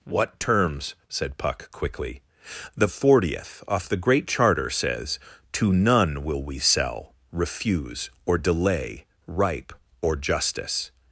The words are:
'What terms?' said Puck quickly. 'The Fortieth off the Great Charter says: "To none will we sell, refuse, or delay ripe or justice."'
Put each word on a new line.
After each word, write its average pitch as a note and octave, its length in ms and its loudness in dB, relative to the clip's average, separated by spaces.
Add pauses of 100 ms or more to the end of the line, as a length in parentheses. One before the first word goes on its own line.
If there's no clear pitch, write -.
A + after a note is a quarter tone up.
'What G2 340 0
terms?' F2 540 0 (140)
said C#2 300 -6
Puck - 340 -6
quickly. C2+ 500 -6 (540)
'The G#2+ 120 2
Fortieth A#2 800 2
off G2 200 -2
the A2 80 0
Great B2 300 2
Charter E2 440 2
says: A#1+ 480 -4 (360)
"To G#2 180 2
none F#2 520 4
will D2 180 -2
we C#2 160 -8
sell, B1 560 -2 (180)
refuse, E2 800 -2 (160)
or F2+ 120 4
delay E2 680 0 (200)
ripe E2+ 460 -2 (280)
or D#2+ 160 0
justice."' - 720 -4 (220)